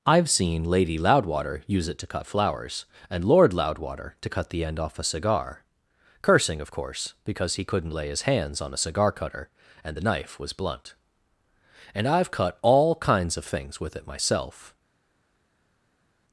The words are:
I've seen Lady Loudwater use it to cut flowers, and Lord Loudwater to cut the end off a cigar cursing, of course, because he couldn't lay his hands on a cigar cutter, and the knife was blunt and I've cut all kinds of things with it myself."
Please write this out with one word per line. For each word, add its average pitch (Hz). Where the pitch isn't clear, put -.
I've 160
seen 82
Lady 85
Loudwater 78
use 92
it 78
to -
cut -
flowers, 78
and 87
Lord 139
Loudwater 76
to -
cut -
the 82
end 78
off 78
a 82
cigar 78
cursing, 87
of 71
course, -
because 95
he 98
couldn't 80
lay 76
his 71
hands 90
on 69
a -
cigar 98
cutter, -
and 80
the 85
knife 92
was 73
blunt -
and 107
I've 175
cut 90
all 143
kinds 95
of 76
things 71
with 80
it -
myself." 71